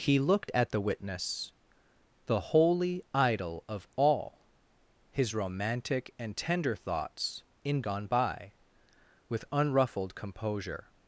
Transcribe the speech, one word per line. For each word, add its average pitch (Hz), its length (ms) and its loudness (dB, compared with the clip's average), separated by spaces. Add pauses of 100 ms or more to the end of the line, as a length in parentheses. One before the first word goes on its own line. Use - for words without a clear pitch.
He 139 160 4
looked 165 380 2
at 123 160 2
the 107 100 0
witness 98 680 -4 (720)
the 110 140 0
holy 175 640 4 (100)
idol 98 560 0
of 104 260 -8
all 139 520 0 (640)
his 113 240 0
romantic 107 840 -2
and 110 180 -8
tender 165 400 0
thoughts - 680 -6 (200)
in 143 200 0
gone 104 260 -4
by 104 440 0 (760)
with 113 240 -2
unruffled 135 600 2
composure. 101 760 -6 (180)